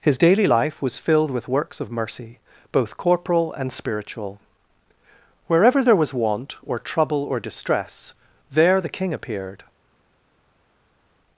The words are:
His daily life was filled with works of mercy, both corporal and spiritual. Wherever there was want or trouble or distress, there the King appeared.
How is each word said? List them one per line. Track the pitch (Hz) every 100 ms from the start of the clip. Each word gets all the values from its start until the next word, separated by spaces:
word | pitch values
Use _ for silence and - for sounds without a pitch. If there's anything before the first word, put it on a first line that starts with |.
His | -
daily | 135 165 196
life | 185 117 147 -
was | 131 -
filled | - 156 156
with | 123 117
works | 135 - -
of | 113
mercy, | 117 110 - 113 113 _ _ _
both | 143 - -
corporal | 175 175 180 170 165
and | - 131
spiritual. | - - 107 104 - 101 98 _ _ _ _ _ _ _ _ _ _ -
Wherever | 165 220 269
there | 240
was | 190 151
want | 127 113 104 139 -
or | - 120
trouble | - - 147 147
or | 143 127
distress, | 107 - - 127 95 - - - _ _ _
there | 139 170 190
the | 165
King | - 185
appeared. | 131 - 101 95 98 - _ _ _ _ _ _ _ _ _ _ _ _ _ _ _ _